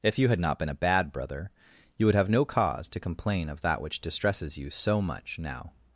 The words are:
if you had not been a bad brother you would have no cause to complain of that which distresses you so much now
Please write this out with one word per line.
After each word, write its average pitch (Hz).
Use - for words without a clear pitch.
if 107
you 131
had 110
not 80
been 78
a 73
bad 87
brother 69
you 110
would 107
have 101
no 120
cause -
to -
complain 87
of 71
that 80
which -
distresses 82
you 69
so 104
much -
now 71